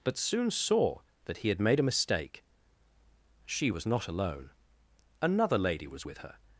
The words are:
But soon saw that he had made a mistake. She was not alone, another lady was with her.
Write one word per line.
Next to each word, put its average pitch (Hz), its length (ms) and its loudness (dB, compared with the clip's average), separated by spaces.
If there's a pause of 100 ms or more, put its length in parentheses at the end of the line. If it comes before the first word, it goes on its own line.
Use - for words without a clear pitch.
But 127 140 0
soon 240 340 0
saw - 480 2 (260)
that - 120 -6
he 110 120 0
had 92 100 0
made 110 200 6
a 151 40 2
mistake. 92 600 -2 (1000)
She - 240 -2
was 85 160 -4
not 113 220 0
alone, 82 420 -4 (720)
another 180 360 2
lady 82 300 0
was - 180 -12
with 69 160 -10
her. - 180 -14 (240)